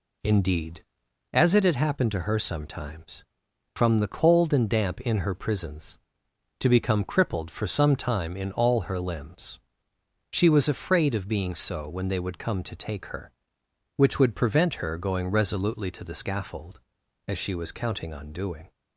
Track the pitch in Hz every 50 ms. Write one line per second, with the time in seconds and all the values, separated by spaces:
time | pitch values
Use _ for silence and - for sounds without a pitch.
0 | _ _ _ _ - 107 107 101 92 95 90 85 80 80 82 - _ _ _ _
1 | _ _ _ _ _ _ - 123 156 175 175 208 190 185 151 123 147 151 143 -
2 | 131 113 98 95 85 107 110 110 - - - 80 76 73 - - 73 73 78 80
3 | - - - - - _ _ _ _ _ _ _ _ _ _ - 123 117 113 107
4 | 104 - - - - 165 170 170 175 156 147 131 117 101 113 113 104 92 - -
5 | - 120 110 98 82 101 92 - - - 107 92 82 73 73 78 - - - _
6 | _ _ _ _ _ _ _ _ _ _ _ _ - 123 120 117 - - 110 104
7 | 98 - - 185 180 - - 85 80 85 - - 107 95 - - 143 147 143 -
8 | - - 117 98 85 82 90 98 95 98 - - 120 123 123 113 90 - 95 90
9 | 90 90 85 76 73 80 87 - - - - - _ _ _ _ _ _ _ _
10 | _ _ _ _ _ _ - - 175 170 151 147 - 147 135 - - - 185 175
11 | 156 143 120 104 92 98 110 101 95 90 90 - - - 92 78 73 76 82 92
12 | 95 95 95 92 90 92 90 - - 117 104 92 87 - 104 - - - 107 98
13 | - - - 69 - - _ _ _ _ _ _ _ _ _ _ _ _ _ -
14 | 139 131 - - 135 120 101 - 127 110 104 151 175 175 - - - 80 80 85
15 | 90 98 92 92 92 92 95 107 107 - 107 95 95 104 117 - 101 92 - -
16 | 87 85 80 - - 98 95 101 101 - - 78 78 90 - - _ _ _ _
17 | _ _ _ _ _ - 101 - - - 95 85 82 82 - - 120 117 110 -
18 | - 82 78 71 73 76 80 85 98 95 82 71 - - _ _ _ _ _